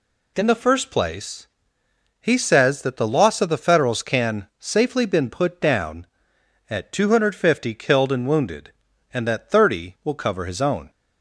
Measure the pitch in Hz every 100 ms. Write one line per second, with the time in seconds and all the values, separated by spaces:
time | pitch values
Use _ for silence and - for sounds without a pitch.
0 | _ _ _ - 220 226 254 262 - -
1 | 85 87 - - - _ _ _ _ _
2 | _ _ - 247 - 151 131 143 135 -
3 | 113 135 214 - 185 156 - 170 127 113
4 | - 131 117 107 101 _ - 202 247 254
5 | 226 175 123 - 175 - 160 117 78 82
6 | - _ _ _ _ _ _ 101 - -
7 | 202 233 214 190 170 139 120 110 - 139
8 | 135 131 123 156 110 76 - _ _ _
9 | _ 127 113 110 _ 208 202 92 87 _
10 | 151 143 113 92 90 92 143 104 73 _
11 | _ _